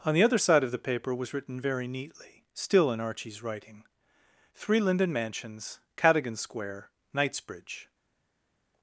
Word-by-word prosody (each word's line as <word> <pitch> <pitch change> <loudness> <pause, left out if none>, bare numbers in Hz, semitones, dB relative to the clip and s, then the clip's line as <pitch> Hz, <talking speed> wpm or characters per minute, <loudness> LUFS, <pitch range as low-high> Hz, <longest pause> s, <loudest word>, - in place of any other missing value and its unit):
On 155 -2 +1
the 180 - +7
other 235 -1 +5
side 160 -6 +6
of 125 - -2
the 125 - -4
paper 125 0 -3
was 125 0 -5
written 135 -3 -7
very 130 -2 -2
neatly, 130 +5 -12
still 175 -9 +4
in 115 - -4
Archie's 110 -1 -7
writing: 110 -1 -9 0.7
'three 215 +1 +2
LINDEN 185 -4 +2
MANSIONS, 110 -2 -6 0.2
CADOGAN 155 -9 +4
SQUARE, 100 -3 -8 0.2
KNIGHTSBRIDGE. 140 -2 -4
130 Hz, 145 wpm, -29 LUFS, 115-155 Hz, 0.7 s, the